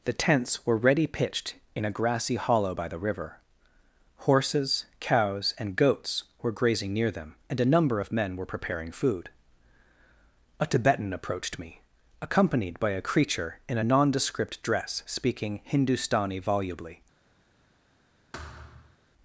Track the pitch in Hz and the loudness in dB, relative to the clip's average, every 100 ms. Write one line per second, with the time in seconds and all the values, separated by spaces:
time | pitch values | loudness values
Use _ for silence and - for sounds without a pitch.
0 | - 110 - 143 123 - - 113 123 147 | -4 -2 2 2 2 -4 0 4 4 4
1 | 156 - 117 - - - _ - 107 104 | 0 -2 -4 -4 -10 -16 _ -6 -4 0
2 | 113 120 - 117 - 113 98 87 85 85 | 0 0 -2 -2 2 2 2 -4 -6 -4
3 | 104 92 78 - _ _ _ _ _ _ | -4 -4 -8 -12 _ _ _ _ _ _
4 | _ _ - 135 139 147 135 - - _ | _ _ 4 4 4 -2 0 -4 -4 _
5 | - 127 104 98 - - 104 92 143 - | 2 2 2 0 -4 -4 -6 4 4 4
6 | - - - _ 123 101 120 107 98 104 | -2 -6 -8 _ -4 2 2 2 -2 0
7 | 113 92 78 - _ 127 127 165 151 107 | 0 -2 -12 -18 _ 0 4 6 4 0
8 | 98 113 101 92 92 - - 85 82 - | 0 -2 -2 -4 -6 -6 -4 -6 -6 0
9 | 139 92 - _ _ _ _ _ _ _ | 0 0 -6 _ _ _ _ _ _ _
10 | _ _ _ _ _ _ 151 131 113 - | _ _ _ _ _ _ 0 4 4 2
11 | 101 92 - 90 - - 82 - _ _ | -2 -6 -6 -6 -6 -10 -14 -18 _ _
12 | _ _ 156 190 190 131 92 82 107 95 | _ _ 0 2 4 2 -2 -2 -2 -2
13 | - 165 143 - 82 - - 117 113 131 | 0 2 2 0 -6 -10 -6 -2 4 4
14 | 143 131 - - 104 - - 101 - - | 4 2 -2 -2 -4 -4 -2 -2 -2 -10
15 | - - 127 - 107 104 - 143 131 123 | -8 -2 -2 -2 -6 -8 -2 0 2 0
16 | - 113 98 95 98 101 95 82 82 85 | 0 0 0 -2 0 0 -2 -6 -12 -16
17 | _ _ _ _ _ _ _ _ _ _ | _ _ _ _ _ _ _ _ _ _
18 | _ _ _ - - - - - - _ | _ _ _ -14 -14 -16 -20 -20 -20 _
19 | _ _ | _ _